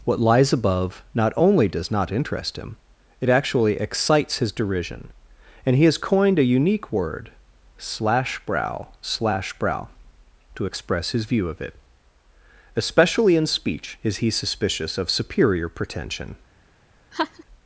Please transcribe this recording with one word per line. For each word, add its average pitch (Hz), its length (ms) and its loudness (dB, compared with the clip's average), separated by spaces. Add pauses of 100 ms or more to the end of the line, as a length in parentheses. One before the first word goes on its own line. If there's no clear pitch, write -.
What 107 160 0
lies 117 320 6
above 92 520 0 (100)
not 110 220 2
only 165 320 4
does - 240 -4
not 98 200 0
interest - 460 -6
him; - 200 -12 (420)
it 123 100 0
actually 123 480 2
excites - 600 -2
his 113 120 0
derision, 98 600 -4 (540)
and 127 100 2
he 143 100 4
has 156 120 4
coined 196 420 2
a 139 40 4
unique 139 480 2
word, 87 400 -4 (460)
slash 117 680 -2
brow 60 560 -4
slash - 580 -4
brow/, 73 300 -2 (680)
to 104 100 -4
express 92 480 -4
his 113 140 -2
view 104 240 0
of 78 120 -10
it. - 180 -10 (1000)
Especially 180 580 4
in 160 100 4
speech - 580 -6
is 104 140 -2
he 113 140 0
suspicious - 680 -4
of 90 140 -4
superior 98 560 2
pretension. - 680 -8 (1300)